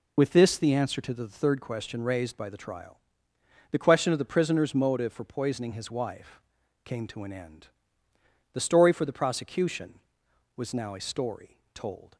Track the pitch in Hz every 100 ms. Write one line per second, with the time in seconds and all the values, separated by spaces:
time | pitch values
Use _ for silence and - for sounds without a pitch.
0 | _ - 143 175 185 - 151 139 139 -
1 | - 120 113 - 147 135 - 110 - 120
2 | 117 123 123 - 104 101 - 87 85 -
3 | _ _ _ _ _ _ _ 143 - 165
4 | - 160 135 170 160 160 151 135 135 127
5 | 120 - 110 - 139 127 120 107 107 120
6 | 113 92 - - _ _ _ _ - 120
7 | 110 113 98 95 82 78 - _ _ _
8 | _ _ _ _ _ 131 - 170 175 170
9 | 147 - 135 120 - - 180 - 87 -
10 | _ _ _ _ _ - 117 123 107 98
11 | - - 123 98 - _ _ - 107 90
12 | -